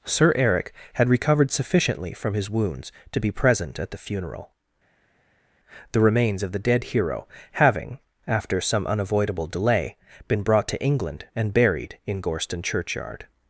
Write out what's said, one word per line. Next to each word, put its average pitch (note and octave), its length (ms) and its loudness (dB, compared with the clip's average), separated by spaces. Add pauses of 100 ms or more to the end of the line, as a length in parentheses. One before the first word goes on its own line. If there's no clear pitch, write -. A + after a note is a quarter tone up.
Sir - 320 2
Eric G#2+ 380 0 (200)
had B2 160 2
recovered C#3+ 420 4
sufficiently - 600 0
from G#2 200 -4
his G2+ 160 -2
wounds G2+ 420 -2 (200)
to - 80 -2
be G#2 120 0
present F#2+ 480 0
at - 120 -6
the - 60 -10
funeral, F2+ 540 -8 (1400)
the A2+ 80 4
remains A2 420 4
of F#2 100 -6
the G2 60 -4
dead A#2+ 260 2
hero D#2 420 -2 (260)
having C3 460 2 (280)
after G#2 340 0
some - 260 0
unavoidable G2+ 600 0
delay F#2+ 500 0 (320)
been G#2 140 0
brought G#2+ 260 2
to - 140 -4
England G#2+ 420 -2 (100)
and G#2+ 180 -2
buried G2 540 2
in G2 140 -4
Gorston E2+ 420 -4
churchyard. - 640 -6 (240)